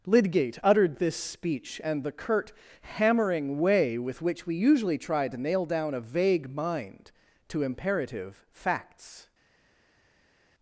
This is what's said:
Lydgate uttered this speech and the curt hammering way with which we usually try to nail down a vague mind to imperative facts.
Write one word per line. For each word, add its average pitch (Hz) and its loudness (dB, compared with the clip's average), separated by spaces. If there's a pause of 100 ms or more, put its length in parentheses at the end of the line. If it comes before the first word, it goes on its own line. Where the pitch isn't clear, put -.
Lydgate 185 4
uttered 196 6
this 165 0
speech - -6
and 151 -2
the 147 -4
curt 208 -2 (280)
hammering 190 0
way 165 4
with 123 -6
which 165 -4
we 165 -4
usually 214 2
try 143 -2
to 123 -6
nail 165 -2
down 156 -2
a 123 -4
vague 147 0
mind 147 -8 (380)
to 151 -2
imperative 127 -4
facts. - -8 (1300)